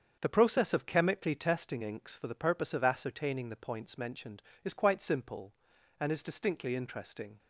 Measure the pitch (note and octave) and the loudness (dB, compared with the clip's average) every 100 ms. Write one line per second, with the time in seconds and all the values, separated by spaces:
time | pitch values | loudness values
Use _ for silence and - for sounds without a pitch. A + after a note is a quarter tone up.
0 | _ _ - - A3+ - G#3 D#3+ - F3 | _ _ 0 6 6 6 2 0 2 4
1 | F3 F#3+ E3+ C#3+ E3+ E3 - B2 G#2+ A2 | 4 2 -2 0 2 0 0 -4 -4 -6
2 | - - A#2 A#2 D#3+ F3 D3+ C#3+ B2+ B2+ | -10 -10 -8 0 0 0 -2 4 2 2
3 | C#3+ - C#3+ C3 A#2+ A2 - A2+ G2+ - | -6 -4 -4 -2 -6 -8 -6 -8 -8 -6
4 | A#2+ A#2+ A#2 G#2 - - G3 - G3+ G3 | -6 -6 -12 -14 -18 -10 -10 2 4 4
5 | - C#3+ - G#2 G2 _ _ _ _ _ | 0 0 0 -10 -10 _ _ _ _ _
6 | D3 D#3 - - G#3 E3 C3 B2+ B2 A2 | -2 -2 -2 -2 -2 -2 -2 -2 -4 -8
7 | - - G#2 G#2 | -10 -10 -12 -12